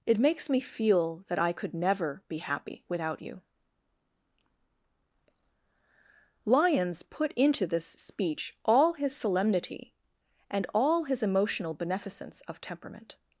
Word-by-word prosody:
It 230 -1 +3
makes 295 +3 +3
me 260 -2 +3
feel 185 -9 0
that 175 - -2
I 170 +1 +2
could - - -8
never 175 -1 -1
be 155 - -6
happy 145 -4 -6
without 165 -3 -4
you." - - -12 3.0
Lyons 230 - +3
put 310 -1 -4
into 265 -7 +3
this 165 -1 0
speech 165 -2 -2
all 275 +9 +6
his 285 -4 0
solemnity 195 -5 0 0.6
and 200 -1 -2
all 305 +10 +3
his 270 -4 -1
emotional 195 -4 0
beneficence 185 +5 -5
of - - -12
temperament. - - -12
200 Hz, 120 wpm, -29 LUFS, 175-265 Hz, 3.0 s, all